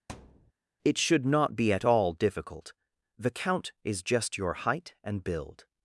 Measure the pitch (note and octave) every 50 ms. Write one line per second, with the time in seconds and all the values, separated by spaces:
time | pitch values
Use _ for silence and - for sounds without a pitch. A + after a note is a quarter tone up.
0 | _ - - - - - - - _ _ _ _ _ _ _ _ _ D3+ D3 -
1 | - - E3+ D3+ B2 C3+ C#3+ D3+ D3 - - A2 A#2+ G#2+ G2 F#2 - B2 A#2+ A2+
2 | G2+ F2 E2+ _ A2 G2+ - E2+ D2+ - E2 D#2 _ - - _ _ _ _ _
3 | _ _ _ - G#2+ B2 - - - F#3 F#3 E3+ - - _ _ _ - G#2 F2+
4 | - - A#2+ A#2 G#2+ - - - F#2+ F2 E2 - - A#2+ B2+ E3+ _ - _ _
5 | - G2+ G#2 G2+ - - F2 D#2+ C#2 - - - - _ _ _